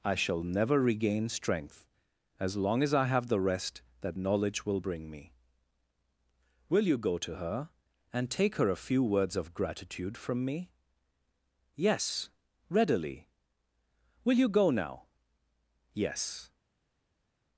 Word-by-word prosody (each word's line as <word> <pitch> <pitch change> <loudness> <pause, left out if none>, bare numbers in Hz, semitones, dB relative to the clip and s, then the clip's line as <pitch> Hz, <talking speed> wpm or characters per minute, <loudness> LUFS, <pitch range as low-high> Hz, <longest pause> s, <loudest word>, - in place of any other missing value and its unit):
I - - +1
shall 85 - +1
never 105 +11 +3
regain 110 -3 +2
strength 95 -9 -4 0.5
as 95 +1 -2
long 100 +6 +2
as 150 0 +2
I 135 -3 +5
have 125 -2 +1
the 115 -4 +2
rest 95 -6 -1 0.2
that - - -5
knowledge 100 +2 0
will 100 -2 0
bring 85 -4 -5
me. 75 -2 -15 1.4
Will 210 -1 +4
you 155 -5 +4
go 110 -6 0
to - - -5
her 95 - -5 0.4
and 125 0 -1
take 205 +10 +1
her - - +4
a - - +1
few 130 0 +1
words 100 -4 +2
of 85 -2 -4
gratitude 95 +1 -5
from 125 0 -3
me?"« 155 +7 -5 1.0
Yes, - - +1 0.4
readily."" 90 - +1 1.0
Will 250 +1 +5
you 255 0 +6
go 200 -2 +5
now?"« 70 -8 -3 0.9
Yes." - - -3
105 Hz, 135 wpm, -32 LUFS, 95-130 Hz, 1.4 s, you